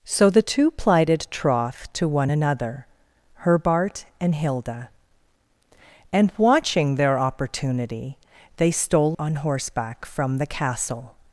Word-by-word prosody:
So 200 -1 +5
the 220 +3 +6
two 285 +8 +2
plighted 165 - +2
troth 125 -3 -2
to 175 - -1
one 145 -2 0
another, 140 -4 -2 0.6
Herbart 170 +2 +1
and 175 -1 +1
Hilda: 125 -5 -5 1.2
and 200 0 +4
watching 215 - +3
their 135 -2 +2
opportunity 130 -1 -4 0.4
they 165 0 +3
stole 160 -1 +2
on 155 0 -3
horseback 135 -5 -5
from 135 -3 -3
the 150 - -2
castle. 125 -3 -5
145 Hz, 115 wpm, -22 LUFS, 130-170 Hz, 1.2 s, the